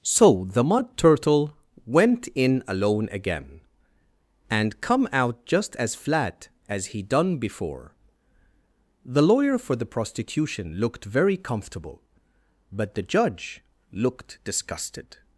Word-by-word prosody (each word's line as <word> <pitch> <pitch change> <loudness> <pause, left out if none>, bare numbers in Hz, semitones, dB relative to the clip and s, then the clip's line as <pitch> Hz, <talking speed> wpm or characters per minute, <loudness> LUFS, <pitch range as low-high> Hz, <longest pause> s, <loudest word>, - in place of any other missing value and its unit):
So 95 -1 +6
the 120 +6 +2
mud 250 - +1
turtle 150 -2 +5 0.3
went 220 - +4
in 130 -1 +2
alone 105 +3 0
again 85 -9 -6 0.9
and 110 0 -1
come 245 +1 +2
out 120 -2 0
just 180 - 0
as 115 -1 -2
flat 155 +4 -3 0.2
as 100 -2 -4
he 105 -1 -8
done 165 - +1
before. 110 -6 -8 1.1
The 130 +3 +2
lawyer 255 - +5
for 145 - -3
the 120 -1 -5
prostitution 115 - -5
looked 115 +1 -4
very 185 - +2
comfortable, 120 - -9 0.7
but - - -6
the - - -4
judge - - -1 0.3
looked 125 +5 -4
disgusted. - - -6
125 Hz, 120 wpm, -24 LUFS, 105-160 Hz, 1.1 s, So